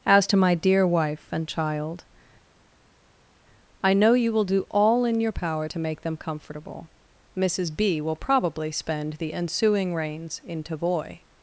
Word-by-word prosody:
As 200 -1 +7
to 200 - +4
my 180 -2 +5
dear 190 +2 +4
wife 155 -3 0
and 160 0 -3
child, 155 +1 -4 1.8
I 190 0 +4
know 215 +3 +6
you 235 -2 +3
will 220 -1 +2
do 195 0 0
all 220 +4 +4
in 230 -1 +1
your 225 -1 0
power 155 -4 -3
to 165 +2 -7
make 160 -1 -4
them 165 -1 -4
comfortable. 150 0 -10 0.5
Missus 185 -2 0
B 175 -1 0
will 160 +1 -3
probably 165 - 0
spend 155 -1 -4
the 155 0 -6
ensuing 190 +1 +1
rains 155 0 -5
in 165 -3 -7
Tavoy. 165 +1 -4
170 Hz, 160 wpm, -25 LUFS, 155-195 Hz, 1.8 s, As